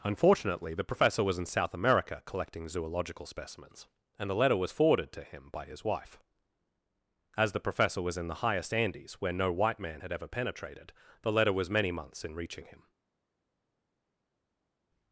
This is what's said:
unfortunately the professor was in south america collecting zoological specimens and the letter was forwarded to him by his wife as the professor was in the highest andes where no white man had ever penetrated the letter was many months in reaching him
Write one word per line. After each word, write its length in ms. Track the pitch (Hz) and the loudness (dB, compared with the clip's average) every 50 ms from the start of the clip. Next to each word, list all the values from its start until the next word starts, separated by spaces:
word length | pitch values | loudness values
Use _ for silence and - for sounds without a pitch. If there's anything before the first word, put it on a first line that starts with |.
| - | 0
unfortunately 680 | 104 104 - - 185 202 - - 101 87 - - 82 82 | -2 2 6 6 6 6 6 2 -2 -2 -2 -4 -6 -4
the 100 | 92 98 | -4 -4
professor 400 | - - - - 117 - - 104 | -4 2 4 4 4 6 4 2
was 140 | 95 90 | 2 2
in 80 | 87 87 | 0 -2
south 280 | - - 107 87 - - | 0 0 0 0 0 -2
america 500 | 87 95 127 127 95 - - - - _ | 0 4 4 4 4 4 0 -10 -10 _
collecting 420 | - - 92 87 - - 82 82 | -6 -4 -4 -4 -4 -6 -10 -10
zoological 580 | 80 80 90 80 80 82 87 87 85 85 - 76 | -4 -4 -4 -4 -2 -2 -2 -2 -4 -8 -12 -12
specimens 640 | - - - 73 - - - 69 - - - - _ _ _ _ _ _ | -10 -10 -10 -10 -12 -14 -18 -18 -20 -20 -20 -20 _ _ _ _ _ _
and 120 | - 107 98 | -8 -4 -2
the 60 | 95 | 2
letter 220 | 104 127 139 120 | 2 4 4 4
was 140 | 92 90 85 | 2 2 -2
forwarded 400 | - - 151 160 135 - 78 69 | 2 2 4 6 6 4 2 -2
to 120 | - 82 73 | -10 -14 -14
him 260 | - - 73 67 69 | -14 -16 -16 -14 -10
by 140 | - 76 73 | -10 -10 -10
his 180 | 73 - - - | -10 -14 -6 -2
wife 360 | 110 101 - - - - - _ _ _ _ _ _ _ _ _ _ _ _ _ _ _ _ _ _ _ _ _ _ _ | -2 -2 -2 -4 -12 -20 -20 _ _ _ _ _ _ _ _ _ _ _ _ _ _ _ _ _ _ _ _ _ _ _
as 160 | - 110 107 92 | 0 0 2 0
the 60 | 107 | -2
professor 420 | - 104 - - 113 95 - 101 | -4 -2 0 2 0 0 0 -2
was 160 | 87 90 85 | -4 -4 -4
in 100 | 90 85 | -4 -6
the 160 | 82 82 - - | -6 -6 -2 -2
highest 300 | 117 104 92 82 - 113 | 0 0 -2 -2 -2 0
andes 420 | 110 117 101 82 - - - - | 0 0 0 -2 -6 -14 -16 -10
where 180 | - 101 90 87 | -6 -4 -4 0
no 180 | 90 95 95 | 0 0 0
white 280 | 87 87 104 113 110 - | 2 2 2 0 0 -2
man 220 | 98 82 80 73 | -8 -10 -8 -10
had 140 | - 87 | -8 -8
ever 160 | 87 82 82 78 | -8 -8 -8 -8
penetrated 640 | - 123 127 107 - - 98 73 73 - 80 - _ _ _ - - _ | -6 -4 -4 -4 -6 -8 -12 -12 -12 -14 -18 -20 _ _ _ -20 -20 _
the 100 | _ 113 | _ 0
letter 200 | 107 110 110 107 | 4 4 4 4
was 160 | 95 95 90 82 | 4 2 0 2
many 240 | 107 107 104 92 | 2 2 2 2
months 320 | 87 82 76 - - - - | -2 -4 -8 -10 -12 -10 -10
in 100 | 82 78 | -8 -8
reaching 320 | 82 85 - - - 85 | -8 -8 -8 -10 -14 -16
him 180 | - - - _ _ _ _ _ _ _ _ _ _ _ _ _ _ _ _ _ _ _ _ _ _ _ _ _ _ _ _ _ _ _ _ _ _ _ _ _ _ _ _ _ _ _ _ _ _ | -18 -20 -20 _ _ _ _ _ _ _ _ _ _ _ _ _ _ _ _ _ _ _ _ _ _ _ _ _ _ _ _ _ _ _ _ _ _ _ _ _ _ _ _ _ _ _ _ _ _